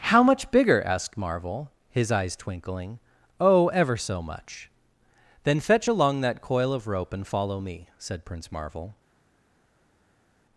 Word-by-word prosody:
"How 230 +3 +8
much 265 0 +4
bigger?" 255 +3 +6
asked 95 0 -3
Marvel, 90 - -7 0.2
his 120 -2 0
eyes 95 -6 -1
twinkling. 95 +3 -10 0.4
"Oh, 180 -1 +7
ever 170 -10 +2
so 90 -4 -5
much!" 80 -1 -13 0.7
"Then 145 +1 +2
fetch 220 +7 +3
along 140 - +3
that 120 -2 -1
coil 130 0 0
of 120 -5 -5
rope, 95 -3 -4
and 95 +1 -8
follow 100 -1 -3
me," 90 -2 -11
said 90 -3 -9
Prince 85 -1 -13
Marvel. 80 +5 -11
105 Hz, 140 wpm, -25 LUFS, 90-145 Hz, 0.7 s, How